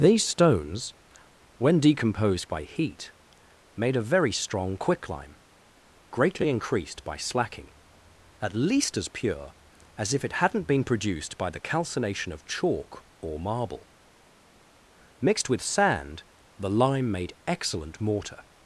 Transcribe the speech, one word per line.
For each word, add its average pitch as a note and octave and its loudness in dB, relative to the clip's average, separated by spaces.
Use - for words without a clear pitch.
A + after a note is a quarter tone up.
These G#3 6
stones, G#2 2
when D#3+ 6
decomposed G#2+ 2
by D#2 -6
heat, - -6
made B2 0
a B2 2
very C3+ 4
strong F#2+ -2
quicklime, D#2 -4
greatly D#3 2
increased A2 -2
by D2+ -8
slacking, - -4
at G2+ -4
least G3 0
as F#2+ -4
pure D2 -4
as G#2 -2
if C3+ -2
it - -6
hadn't F#3+ 0
been C#3 2
produced G2+ -2
by F2+ -4
the - -12
calcination A#2+ -4
of D#2 -12
chalk - -4
or D#2 -6
marble. G#2 -4
Mixed F#3+ 2
with B2+ 0
sand D#2+ 0
the G2 -4
lime B2 2
made F2+ -4
excellent F2 -6
mortar. G#2 -2